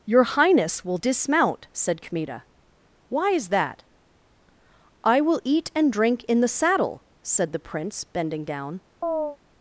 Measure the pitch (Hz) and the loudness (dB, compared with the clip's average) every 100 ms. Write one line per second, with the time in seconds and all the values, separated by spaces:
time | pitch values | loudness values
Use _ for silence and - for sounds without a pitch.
0 | - 240 240 - 339 320 165 - 180 180 | 4 4 4 2 4 4 4 0 0 -2
1 | 254 262 - 311 226 127 - - - 165 | 0 0 2 2 2 -2 -12 -6 -4 -4
2 | - 170 151 120 _ _ _ _ _ _ | -4 -6 -6 -10 _ _ _ _ _ _
3 | _ 269 392 359 185 190 143 - _ _ | _ -4 0 -2 0 0 0 -6 _ _
4 | _ _ _ _ _ _ _ _ _ _ | _ _ _ _ _ _ _ _ _ _
5 | 220 254 302 320 254 311 - 311 302 208 | 2 2 2 0 0 -2 -2 0 0 2
6 | 226 240 - 233 240 - 320 370 147 78 | 0 0 0 0 2 0 0 0 -2 -6
7 | _ _ - - 165 160 - 160 180 - | _ _ -4 -2 -2 -4 -6 -6 -6 -6
8 | - 175 160 156 151 143 139 180 _ _ | -6 -6 -4 -6 -8 -8 -8 -12 _ _
9 | 339 320 302 285 _ _ | -4 -4 -4 -8 _ _